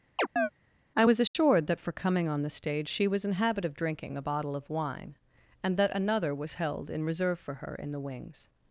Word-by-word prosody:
I 225 - +8
was 235 +1 +7
assured 240 - +5
that 170 - +1
for 175 - -5
coming 180 -1 +1
on 145 -1 -1
the 150 - -2
stage 150 0 -3
she 200 +4 +2
was 200 0 0
in 200 -1 0
habit 220 0 +1
of 165 -4 -2
drinking 155 -3 -4
a - - -5
bottle 145 0 -2
of 140 +1 -8
wine, 155 -2 -4 0.5
and 185 0 +1
that 200 0 +4
another 195 -6 +1
was 145 +2 -6
held 160 -5 -4
in 155 - -3
reserve 175 +2 0
for 140 -4 -8
her - - -9
in 145 - -7
the 145 - -5
wings. 140 -2 -10
165 Hz, 215 wpm, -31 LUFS, 145-195 Hz, 0.5 s, I